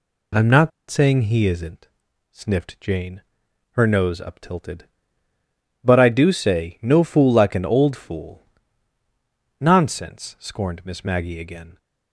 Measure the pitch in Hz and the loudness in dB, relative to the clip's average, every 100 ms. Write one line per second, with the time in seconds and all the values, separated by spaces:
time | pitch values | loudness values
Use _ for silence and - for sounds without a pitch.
0 | _ _ _ 107 113 131 160 _ _ - | _ _ _ -2 4 4 2 _ _ 0
1 | 139 135 107 113 101 87 82 - _ _ | 0 0 0 0 0 -2 -8 -16 _ _
2 | _ _ _ _ - 92 - - - 92 | _ _ _ _ -4 -4 -6 -12 -6 -6
3 | 90 92 _ _ _ _ _ - 113 101 | -6 -16 _ _ _ _ _ 0 2 2
4 | 92 85 87 - - 90 - 87 _ _ | 0 -4 -12 -16 -14 -14 -12 -16 _ _
5 | _ _ _ _ _ _ _ _ 120 123 | _ _ _ _ _ _ _ _ 4 6
6 | 123 113 170 180 107 87 85 - 113 160 | 6 4 0 2 -2 -2 -6 -10 0 0
7 | 165 151 135 117 104 95 90 123 143 131 | 2 2 4 4 2 0 -2 0 0 -2
8 | - 80 80 - _ _ _ _ _ _ | -14 -14 -14 -20 _ _ _ _ _ _
9 | _ _ _ _ _ _ 147 185 143 - | _ _ _ _ _ _ 2 2 2 -6
10 | 87 - - - - - 95 85 95 87 | -14 -18 -20 -18 -16 -8 -8 -8 -12 -10
11 | 104 90 87 85 82 85 82 82 _ _ | -4 -4 -6 -12 -14 -16 -20 _ _ _
12 | _ | _